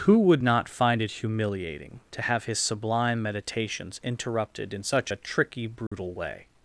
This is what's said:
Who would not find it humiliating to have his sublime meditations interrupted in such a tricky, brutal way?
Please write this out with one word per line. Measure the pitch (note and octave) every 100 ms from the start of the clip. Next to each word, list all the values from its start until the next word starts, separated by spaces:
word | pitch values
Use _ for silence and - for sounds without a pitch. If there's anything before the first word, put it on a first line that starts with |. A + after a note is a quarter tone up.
Who | - A3
would | F#3+ D#3
not | B2+ A#2+ -
find | - A#2+ A#2
it | A2
humiliating | - A2 A2 G#2+ G2 E2+ D2 - - _
to | -
have | - A#2 -
his | A2
sublime | - G#2+ A2 A#2 A#2+ A#2
meditations | G#2+ G#2 - A#2 A2 - F#2 -
interrupted | B2 B2 B2+ A2+ G#2+ - G2
in | G2+
such | G#2 C3+ -
a | G2+
tricky, | - - D3 B2+ A2+
brutal | A#2 A2 G2 F#2
way? | F2 D#2+ G1+ - _